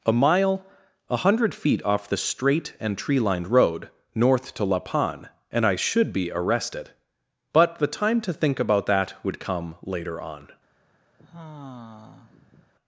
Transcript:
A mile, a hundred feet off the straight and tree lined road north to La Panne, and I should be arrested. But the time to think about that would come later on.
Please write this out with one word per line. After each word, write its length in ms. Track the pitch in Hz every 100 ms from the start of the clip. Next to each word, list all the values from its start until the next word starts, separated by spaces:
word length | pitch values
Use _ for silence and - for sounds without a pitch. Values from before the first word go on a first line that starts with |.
A 100 | -
mile, 520 | 117 139 180 190 190 - _ _ _ _
a 60 | 123
hundred 360 | 185 226 220
feet 300 | - 156 107
off 240 | 101 104 -
the 80 | 98
straight 560 | - - 135 151 - -
and 180 | 110 98
tree 220 | - 139
lined 300 | 107 90 87
road 420 | 123 95 82 - _ _
north 400 | 110 120 127 -
to 80 | -
La 160 | 98 92
Panne, 500 | - 151 101 73 - _ _
and 140 | 117 110
I 100 | 95
should 380 | - 233 165
be 180 | 95 85
arrested. 600 | 85 90 117 - 78 76 _ _ _ _ _ _
But 280 | 156 170 -
the 80 | 147
time 340 | - 208 233
to 100 | 214
think 280 | 151 151 135
about 280 | 113 104
that 300 | 98 98 95 -
would 160 | 101 -
come 380 | - 87 85 80
later 380 | - 90 82 82
on. 340 | 82 73 73 - _ _ _ _ _ _ _ 170 160 151 139 123 113 110 110 110 113 _ _ - _ _